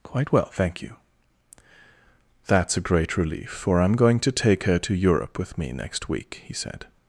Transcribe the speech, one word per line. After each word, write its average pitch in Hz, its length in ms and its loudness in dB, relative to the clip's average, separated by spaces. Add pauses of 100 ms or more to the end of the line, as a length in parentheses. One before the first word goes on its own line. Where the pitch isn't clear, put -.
"Quite - 280 -4
well, - 200 2
thank 90 300 -2
you." - 160 -14 (1500)
"That's 92 300 2
a 90 40 -2
great 82 360 0
relief, 82 320 -4
for 90 320 0
I'm 95 140 4
going 120 260 4
to 135 100 2
take 104 340 2
her 90 160 4
to - 140 -2
Europe 90 440 2
with - 200 -6
me 69 140 -6
next - 360 -8
week," - 360 -8
he - 100 -14
said. - 320 -12 (220)